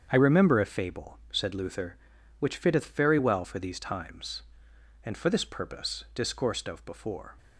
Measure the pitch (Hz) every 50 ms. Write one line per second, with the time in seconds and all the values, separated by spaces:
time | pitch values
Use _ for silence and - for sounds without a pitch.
0 | - - - 131 139 139 147 180 196 180 135 107 98 - - - 95 87 80 78
1 | - - - - - - - - - 98 95 95 95 92 - - 90 87 - -
2 | - _ - - - - - - 147 135 - - - 180 160 151 - - - -
3 | 147 147 156 151 127 123 101 92 87 - - 95 92 90 90 - - - 104 92
4 | 82 82 87 90 - - - - - - - - - - - - - - - -
5 | - 113 - - - 170 214 - - - - - 87 - - - - - - -
6 | - - - - 117 - - - 135 117 95 - - 101 85 - - - 85 -
7 | - 110 95 82 - - - - - - _